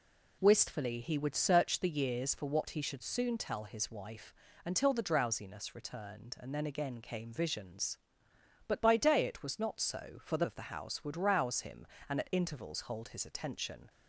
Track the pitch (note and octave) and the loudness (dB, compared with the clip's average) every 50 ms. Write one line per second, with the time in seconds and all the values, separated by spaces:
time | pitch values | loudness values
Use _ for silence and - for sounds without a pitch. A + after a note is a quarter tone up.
0 | _ _ _ _ _ _ _ _ F#3+ G3+ G#3+ - - - - E3 C3 B2 A#2+ A#2 | _ _ _ _ _ _ _ _ 8 8 8 8 6 2 0 -2 -2 0 -2 -2
1 | A#2 - D#3+ C#3+ D3 D3 - - - - F3 F3 - - - - - F3+ D3+ D3 | -2 -2 0 0 0 0 0 2 4 6 6 6 6 4 -2 -2 -2 -2 0 0
2 | C#3 B2+ A#2+ A#2+ C3 C3+ - - D3+ C#3 C#3+ D3+ - - - D#3 C#3+ - - B2+ | 0 0 0 0 0 -2 -2 -2 -2 0 0 0 0 0 -4 -4 -4 -4 -6 -6
3 | - - - - B3 B3 A#3 A3+ - - B2+ G#2+ G#2+ G2+ - A2+ - - A#2 G#2 | -4 -2 0 0 0 0 -2 -2 -4 -4 -4 -6 -6 -8 -6 -6 -6 -6 -6 -8
4 | F#2+ G#2 A2+ - - - - - - - - - - E3+ F#3 - C4+ C#4 C4 A#3 | -6 -6 -8 -10 -12 -16 -20 -20 -20 -20 -20 -8 -4 -2 0 4 4 4 4 4
5 | G3+ - E3 C#3+ B2+ A#2 A2 - G#2 F#2+ F#2+ G2+ - - - - - - - A2+ | 2 4 6 6 6 4 0 -4 -6 -10 -10 -10 -10 -10 -10 -12 -10 -8 -8 -8
6 | G#2 G2+ G2+ G2+ G#2 A#2+ - - - C3 C#3+ D3 D3+ D3+ C#3+ - D3 C3+ B2 A#2 | -8 -8 -12 -12 -12 -12 -12 -10 -6 -4 -2 -2 -2 -2 -2 -2 -4 -4 -4 -8
7 | - - B2 A2 A2+ A#2 A#2 C3+ E3+ D#3+ - G#2+ G2 F#2 F2 G2 - - - _ | -8 -8 -8 -6 -6 -6 -2 -2 -2 -2 -2 -6 -8 -12 -6 -4 -4 -4 -4 _
8 | _ _ _ _ _ _ _ _ _ _ _ _ - - - - - A3 A3+ A3 | _ _ _ _ _ _ _ _ _ _ _ _ -2 -2 -2 4 6 6 6 8
9 | - D4+ D4+ G#3 C3+ A2+ - - - C#3 - - A3 A3 - - - - - - | 6 6 6 6 4 2 -2 -6 -6 -6 -4 -2 -4 -4 -2 -2 -2 -2 -2 -6
10 | - - E2+ G#2+ - - D#3+ D3 D3 A#2 - G#2 - - G2+ D#2 D#2+ - - - | -8 -10 -14 -14 -4 -2 0 0 0 -2 -2 -8 -10 -8 -8 -8 -6 -6 -8 -6
11 | - D3 D3 E3 F#3 G3+ G3 F3 C3+ B2 A#2+ - - - A1 - - - - - | -6 -6 -4 0 2 2 4 4 2 2 0 -4 -4 -6 -14 -14 -18 -20 -20 -20
12 | - - C#3+ C#3+ - - - F#3 F3 E3+ D3+ B2 G#2+ D2+ D#2 - - - A#2 A2 | -6 -2 -2 -2 0 0 0 0 0 0 -2 -8 -8 -8 -8 -8 -6 -6 -6 -6
13 | A#2 - - - - D#2+ - - - C#3+ B2 - - - E2 A1+ - - _ _ | -6 -10 -8 -8 -8 -8 -8 -6 -6 -6 -4 -6 -6 -8 -8 -12 -16 -20 _ _
14 | _ | _